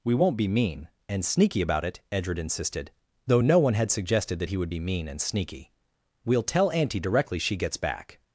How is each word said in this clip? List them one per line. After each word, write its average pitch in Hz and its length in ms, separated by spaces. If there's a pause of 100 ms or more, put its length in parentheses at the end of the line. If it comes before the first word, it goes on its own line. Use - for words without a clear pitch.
"We 120 120
won't 147 220
be 107 100
mean 95 400 (200)
and 98 160
sneaky 185 380
about 80 240
it," 90 140 (120)
Edred 90 280
insisted, 80 520 (360)
though 120 140
no 156 200
one 131 140
had 110 180
suggested 95 480
that 87 100
he 95 80
would 87 140
be 82 120
mean 87 280
and 71 140
sneaky. - 500 (520)
"We'll 120 180
tell 180 300
auntie 143 280
directly 95 380
she - 180
gets 87 200
back." - 420 (160)